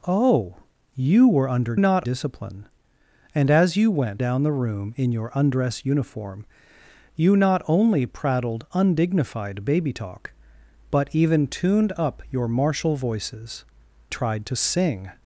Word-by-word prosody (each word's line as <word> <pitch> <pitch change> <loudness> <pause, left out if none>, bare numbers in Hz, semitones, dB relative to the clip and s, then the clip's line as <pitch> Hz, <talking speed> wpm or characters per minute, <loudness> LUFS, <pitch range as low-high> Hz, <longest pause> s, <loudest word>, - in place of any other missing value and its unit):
Oh! 180 - +1 0.3
you 175 - +6
were 135 - +3
under 125 -2 -2
not 190 -2 +3
discipline, 125 -6 -7 0.7
and 145 -1 +2
as 170 +4 +5
you 220 +1 +4
went 125 - -2
down 125 +2 -1
the 150 - +1
room 110 -6 -4
in 125 -2 0
your 115 0 -5
undress 130 -4 -1
uniform, 110 -7 -4 0.7
you 180 +5 +4
not 190 -2 +3
only 165 - +3
prattled 125 -4 -4
undignified 160 - -1
baby 150 -1 0
talk, 90 -6 -12 0.6
but 140 -1 +1
even 160 -3 +2
tuned 200 - +1
up 155 -5 -3
your 125 -3 -3
martial 145 +5 0
voices 115 -2 -7 0.5
tried 110 -3 -4
to 130 - -5
sing! 120 - 0
135 Hz, 135 wpm, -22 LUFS, 115-165 Hz, 0.7 s, you